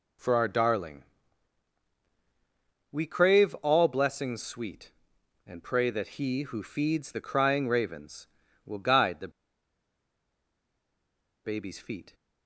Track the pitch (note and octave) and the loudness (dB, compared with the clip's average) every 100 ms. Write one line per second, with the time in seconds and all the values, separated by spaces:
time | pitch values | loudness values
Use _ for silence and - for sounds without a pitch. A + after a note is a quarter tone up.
0 | _ _ - A#2+ A2+ A2+ A#2 A2 E2 C#2 | _ _ 0 2 2 2 2 0 -4 -14
1 | _ _ _ _ _ _ _ _ _ _ | _ _ _ _ _ _ _ _ _ _
2 | _ _ _ _ _ _ _ _ _ D3 | _ _ _ _ _ _ _ _ _ -6
3 | D#3 - F3+ G3+ G3 - D3 D#3+ E3+ B2+ | -6 4 6 8 4 0 4 4 4 2
4 | C#3 - C3+ A2+ - - A2 - - _ | 0 0 -6 -6 -10 -8 -8 -10 -20 _
5 | _ _ _ _ - F2 - B2 B2 G#2+ | _ _ _ _ -16 -16 -2 0 0 -2
6 | F#2+ - C3+ B2+ C#3+ A2 F#2+ - D3+ D#3+ | -8 -6 -4 -4 -4 -8 -6 -4 -2 -2
7 | C#3 - - C#3 C3+ C#3+ C3 A#2+ G2+ D#2 | -4 -10 -4 0 2 2 0 0 -2 -8
8 | D2 - - _ _ _ - G#2 G2 C3+ | -14 -20 -20 _ _ _ -12 -6 2 2
9 | G2+ E2 F2+ _ _ _ _ _ _ _ | 2 -4 -12 _ _ _ _ _ _ _
10 | _ _ _ _ _ _ _ _ _ _ | _ _ _ _ _ _ _ _ _ _
11 | _ _ _ _ A2 G#2+ G2 - - G2+ | _ _ _ _ -8 -6 -8 -12 -10 -10
12 | - _ _ _ | -10 _ _ _